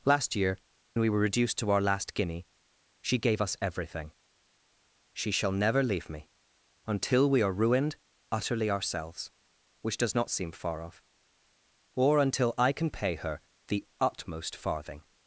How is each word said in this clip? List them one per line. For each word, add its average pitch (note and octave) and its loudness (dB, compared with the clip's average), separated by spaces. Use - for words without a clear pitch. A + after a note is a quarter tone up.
Last C#3+ 2
year, F#2+ 2
we A2+ 4
were G#2 2
reduced G#2 2
to G2+ -2
our G2+ 4
last G2 -2
guinea, F2 -2
she - 0
gave A2 2
us G2+ -2
everything. E2+ -6
She - -6
shall G2 0
never A2 2
leave G#2 -2
me, D#2 -10
until B2+ 2
we C3+ 4
are G2 2
ruined B2 2
utterly A2 0
ourselves, E2 -6
which - -4
does A#2 0
not A#2 0
seem E2+ -4
far D#2+ -6
off, E2+ -14
or C#3+ 4
until C3 2
I B2 4
can D#3+ -2
pay F#2 -2
her D#2 -6
the G#2 -2
utmost - -4
farthing." D#2 -6